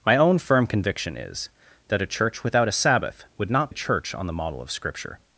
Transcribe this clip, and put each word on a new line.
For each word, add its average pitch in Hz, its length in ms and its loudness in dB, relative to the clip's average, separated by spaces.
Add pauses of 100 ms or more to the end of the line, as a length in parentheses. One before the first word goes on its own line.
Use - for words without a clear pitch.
My 117 120 6
own 170 220 6
firm 127 260 4
conviction 92 500 -2
is, 53 340 -12 (400)
that 101 120 0
a 95 60 -2
Church - 360 -2
without 120 240 2
a 104 40 0
Sabbath - 540 0 (120)
would 101 140 -4
not 135 200 0
a - 40 -18
Church - 420 -4
on 90 120 -6
the 85 60 -4
model 80 300 -6
of 64 100 -12
Scripture. - 480 -10 (180)